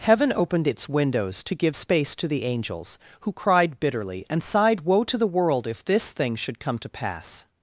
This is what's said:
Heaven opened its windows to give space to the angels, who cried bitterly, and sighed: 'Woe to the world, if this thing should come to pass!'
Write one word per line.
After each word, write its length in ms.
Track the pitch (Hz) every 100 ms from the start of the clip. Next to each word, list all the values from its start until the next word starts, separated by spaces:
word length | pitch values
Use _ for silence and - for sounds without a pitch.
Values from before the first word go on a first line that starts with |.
Heaven 320 | - 220 285
opened 320 | - 175 170
its 240 | 147 117 -
windows 540 | 147 143 123 95 95
to 100 | -
give 240 | 175 160
space 400 | 147 - 170 143
to 140 | - 160
the 160 | 143
angels, 540 | 123 120 107 85 82 - - -
who 100 | -
cried 480 | - - 180 175 135
bitterly, 440 | 147 123 98 92 -
and 140 | 160
sighed: 380 | - 208 214 220
'Woe 200 | 156 190
to 160 | 233 240
the 80 | 214
world, 400 | 175 170 131 117
if 180 | 110
this 280 | - 202 -
thing 240 | - 127 110
should 240 | - 117
come 180 | 139 117
to 100 | -
pass!' 580 | - 107 82 - - - _